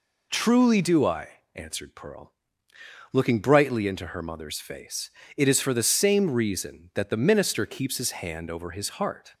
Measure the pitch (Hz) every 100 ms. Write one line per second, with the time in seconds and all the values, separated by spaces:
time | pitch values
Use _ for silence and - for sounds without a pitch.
0 | _ _ _ - 220 240 247 214 165 170
1 | 104 78 76 - _ - 80 - 73 -
2 | 76 69 - _ _ _ _ - - -
3 | - 131 131 117 113 147 147 117 101 95
4 | 87 90 82 80 76 - - 69 - -
5 | - - - - 139 131 139 120 110 -
6 | 202 202 190 120 107 92 73 71 85 -
7 | 101 110 147 214 180 - 101 - 135 -
8 | 120 - 90 80 82 82 85 92 104 -
9 | 202 - - _